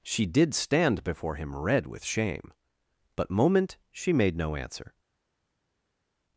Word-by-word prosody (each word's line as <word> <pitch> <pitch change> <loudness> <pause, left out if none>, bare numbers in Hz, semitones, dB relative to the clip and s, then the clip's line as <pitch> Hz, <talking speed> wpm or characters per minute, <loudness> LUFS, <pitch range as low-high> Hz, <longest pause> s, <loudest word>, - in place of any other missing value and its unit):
She 110 - 0
did 85 - +3
stand - - +2
before 80 -2 -5
him 70 -2 -9
red 70 - +1
with - - -13
shame; 110 -3 -3 0.6
but - - -3
moment 175 - +3
she 180 - -1
made 95 - +3
no 80 -2 -3
answer. 65 -3 -10
95 Hz, 130 wpm, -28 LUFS, 80-125 Hz, 0.6 s, did